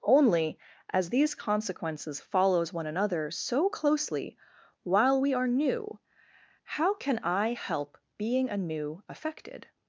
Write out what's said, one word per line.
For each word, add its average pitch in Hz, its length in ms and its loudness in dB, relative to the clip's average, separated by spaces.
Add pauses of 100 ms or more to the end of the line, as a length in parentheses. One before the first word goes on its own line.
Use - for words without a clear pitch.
Only, 202 540 4 (340)
as 180 180 2
these 277 260 2
consequences 180 840 -4
follows 180 520 2
one 170 160 -4
another 160 440 -2
so 294 380 0
closely, 294 680 -2 (460)
while 240 360 4
we 277 140 2
are 247 140 0
new, 247 520 0 (640)
how 349 300 -2
can 277 300 -2
I 202 300 0
help 156 460 -4 (200)
being 247 320 -2
anew 160 600 -4
affected? - 600 -12 (180)